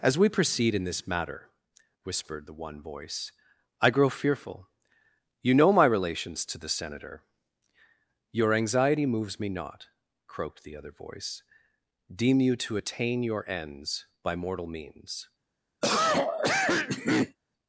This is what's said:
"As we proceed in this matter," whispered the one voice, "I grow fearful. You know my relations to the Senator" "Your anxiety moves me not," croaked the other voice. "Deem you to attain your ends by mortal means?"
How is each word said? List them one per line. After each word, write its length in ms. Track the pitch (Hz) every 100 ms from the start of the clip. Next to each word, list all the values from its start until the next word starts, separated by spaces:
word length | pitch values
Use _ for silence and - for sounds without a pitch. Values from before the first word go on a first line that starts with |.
"As 160 | 131 151
we 120 | 214
proceed 440 | 214 165 - 113
in 100 | 101
this 220 | 90 82
matter," 460 | - 87 82 71 - _ _ _ _ _
whispered 420 | 95 90 - 76
the 80 | 78
one 280 | 78 80 73
voice, 520 | 78 73 76 - - _ _ _ _ _
"I 100 | 123
grow 180 | 123 139
fearful. 600 | - 143 143 - 92 95 _ _ _ _ _ _ _
You 120 | 123
know 200 | 131 165
my 120 | 202
relations 600 | 143 107 87 82 - 80
to 120 | - -
the 120 | 78
Senator" 560 | - 80 73 76 76 _ _ _ _ _ _ _ _ _ _ _
"Your 220 | 113 110
anxiety 520 | 110 110 123 135 151
moves 360 | 143 110 107 -
me 80 | 104
not," 400 | 90 73 - - _ _ _
croaked 380 | - - 80 -
the 140 | - 76
other 160 | 73
voice. 500 | - - - - - _ _ _ _ _ _ _
"Deem 300 | 92 120 135
you 160 | 127
to 220 | 120 - 107
attain 480 | - - 120 123
your 200 | 120 107 -
ends 560 | 90 78 71 76 - - _
by 140 | 90 85
mortal 320 | 90 92 85
means?" 600 | 82 73 - - - - _ _ _ _ _ - 622 640 605 571 640 622 784 740 330 262 - - 311 - _ _ _